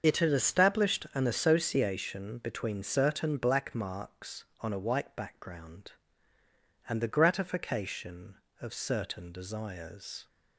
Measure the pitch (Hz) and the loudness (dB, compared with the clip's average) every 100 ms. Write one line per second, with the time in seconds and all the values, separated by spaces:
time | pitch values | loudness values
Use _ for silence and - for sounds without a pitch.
0 | 160 - 160 139 - - 190 208 202 - | 4 4 4 4 4 6 6 6 0 0
1 | - 135 127 - 160 165 - 143 104 95 | -4 0 2 4 4 4 4 2 2 0
2 | - 98 98 120 117 - 113 101 95 - | -6 -8 -8 -6 -6 -4 -2 -2 0 2
3 | 143 - 156 143 120 135 - 117 98 92 | 2 2 -2 2 2 2 0 -4 -2 -4
4 | - _ - - - _ 110 98 101 131 | -8 _ -14 -14 -16 _ -4 -2 0 0
5 | - - 101 _ - 87 82 85 - - | -2 -8 -8 _ -12 -10 -12 -14 -16 -20
6 | _ _ _ _ _ _ _ _ - 113 | _ _ _ _ _ _ _ _ -4 0
7 | 113 147 165 - 180 180 - 117 95 - | 2 6 6 4 -2 -4 -2 -4 -2 -8
8 | - 87 98 - _ _ 120 - - 117 | -10 -12 -14 -18 _ _ -10 -8 -2 -2
9 | 92 - 87 90 92 107 107 90 82 98 | -2 -8 -10 -10 -6 -6 -6 -8 -10 -12
10 | - - - _ _ | -12 -14 -16 _ _